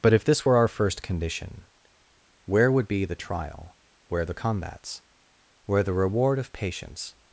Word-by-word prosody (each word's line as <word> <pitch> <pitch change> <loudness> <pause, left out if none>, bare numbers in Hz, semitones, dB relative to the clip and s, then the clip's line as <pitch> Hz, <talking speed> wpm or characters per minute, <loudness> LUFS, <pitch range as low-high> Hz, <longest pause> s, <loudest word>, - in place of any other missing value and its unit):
But 115 -1 +7
if 110 - +6
this 150 -2 +3
were 130 -2 +6
our 115 -1 +7
first 100 -4 -2
condition, 85 -3 -6 0.8
where 110 +7 +5
would 130 -4 +2
be 100 -1 -1
the 85 -1 -7
trial? - - -9 0.3
Where 85 -1 -2
the 90 - -6
combats? 110 -3 -6 0.6
Where 100 0 +2
the 95 -1 -2
reward 115 +9 +2
of 130 - -7
patience 95 -4 -8
100 Hz, 165 wpm, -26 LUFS, 90-120 Hz, 0.8 s, But